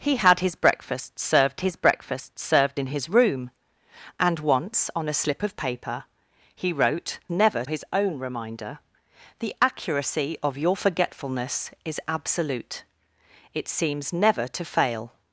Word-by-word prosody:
He 290 -1 +2
had 185 -7 +7
his 180 -2 -1
breakfast - - +1
served 135 +2 +3
his 185 -2 -1
breakfast - - 0
served 140 0 +3
in 135 - -2
his 140 +1 -4
room, 175 - +3 0.7
and 175 -2 +3
once, 155 - +2
on 160 -2 -2
a - - -2
slip 145 +4 0
of 210 0 -3
paper, 125 -4 -5 0.5
he 180 - -1
wrote, 155 +1 0
never 180 - +3
his 155 +1 -5
own 195 -5 +1
reminder: 115 -4 -7 0.6
The - - -5
accuracy 145 +2 0
of 145 -2 -2
your 170 +6 +2
forgetfulness 145 -9 -1 0.2
is 155 -2 -4
absolute 160 -4 -3 0.7
it - - -4
seems 145 -3 -2
never 180 - +3
to 130 +8 -6
fail. 115 -5 0
150 Hz, 140 wpm, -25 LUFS, 135-180 Hz, 0.7 s, had